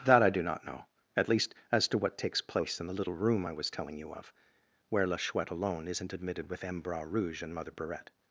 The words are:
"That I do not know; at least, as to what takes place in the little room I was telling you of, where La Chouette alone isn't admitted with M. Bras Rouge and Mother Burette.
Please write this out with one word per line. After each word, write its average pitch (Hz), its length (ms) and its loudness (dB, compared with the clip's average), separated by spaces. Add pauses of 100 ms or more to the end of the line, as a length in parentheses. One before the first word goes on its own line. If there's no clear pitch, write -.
"That 123 180 10
I 98 80 8
do 95 100 0
not 82 240 -4
know; 65 200 -8 (320)
at 101 100 4
least, 113 280 2 (160)
as 113 180 4
to 113 100 2
what 95 180 0
takes - 240 -2
place - 380 -2
in 85 80 -6
the 92 60 -6
little 92 220 -2
room 101 300 2
I 87 80 -4
was 76 200 -6
telling 76 260 -6
you 76 160 -10
of, - 180 -14 (580)
where 98 180 4
La 90 100 0
Chouette - 320 -2
alone 85 380 -2
isn't 90 260 -6
admitted 85 360 -6
with 90 140 -6
M. 90 180 -6
Bras 80 260 -6
Rouge 85 340 -2
and 80 140 -8
Mother 80 160 -6
Burette. 82 400 -8 (200)